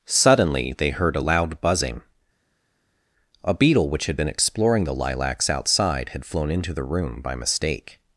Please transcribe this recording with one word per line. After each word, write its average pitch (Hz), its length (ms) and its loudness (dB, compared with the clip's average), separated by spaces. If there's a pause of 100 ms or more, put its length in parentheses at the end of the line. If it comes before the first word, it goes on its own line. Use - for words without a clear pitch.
Suddenly 76 720 4
they 76 120 0
heard 76 260 0
a 73 60 0
loud 80 420 0
buzzing. 85 420 -2 (1400)
A 98 100 0
beetle 123 360 4
which 76 160 -2
had 78 120 -2
been 76 120 0
exploring 110 560 0
the 69 100 -2
lilacs 65 560 -2
outside 76 600 0
had - 160 -10
flown 76 240 -2
into 90 240 -2
the 67 100 -4
room 65 380 -4
by 64 140 -6
mistake. - 640 -4 (160)